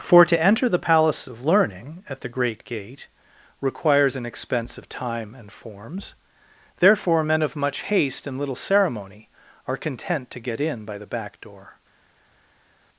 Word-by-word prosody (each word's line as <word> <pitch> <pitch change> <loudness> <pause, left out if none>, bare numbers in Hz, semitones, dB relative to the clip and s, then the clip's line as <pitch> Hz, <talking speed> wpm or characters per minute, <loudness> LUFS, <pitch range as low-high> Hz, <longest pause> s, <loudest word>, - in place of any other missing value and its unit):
For 175 0 +9
to 170 -1 +2
enter 220 +8 +4
the 180 - +1
palace 160 -4 +3
of 125 0 -14
learning 155 - 0
at 135 -2 -9
the - - -5
great 120 -3 -3
gate 115 +4 -9 0.5
requires 140 0 +2
an 125 -2 -5
expense 120 0 -2
of - - -15
time 115 -3 -6
and 105 -5 -17
forms, 115 - -11 0.6
therefore 180 -4 +5
men 155 0 +1
of 155 - -1
much 145 -1 -2
haste 150 -12 +1
and 135 -2 -6
little 140 -2 -4
ceremony 110 - 0 0.4
are 130 - -1
content 145 -1 -4
to 125 - -7
get 115 +1 -5
in 145 -8 -2
by 105 -1 -8
the 105 - -13
back - - -7
door. - - -18
135 Hz, 160 wpm, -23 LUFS, 115-160 Hz, 0.6 s, For